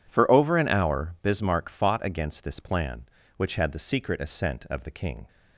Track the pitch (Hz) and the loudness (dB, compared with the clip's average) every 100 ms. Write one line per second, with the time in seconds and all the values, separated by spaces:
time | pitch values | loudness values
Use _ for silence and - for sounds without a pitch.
0 | - - 117 131 147 170 151 101 82 69 | -2 2 6 6 6 2 2 2 2 0
1 | 80 85 101 104 101 85 - - 101 110 | -4 -2 -2 0 0 0 -2 0 0 2
2 | 98 82 76 - 73 - - 90 73 58 | -2 -4 -4 -6 -8 -10 -4 -2 -2 -8
3 | - _ _ - 95 - 78 78 - 135 | -16 _ _ -6 -4 0 -2 -2 -2 -2
4 | - 82 71 - 87 65 - 73 - - | -4 -6 -4 -4 -4 -6 -8 -8 -8 -8
5 | 87 55 - _ _ | -8 -8 -16 _ _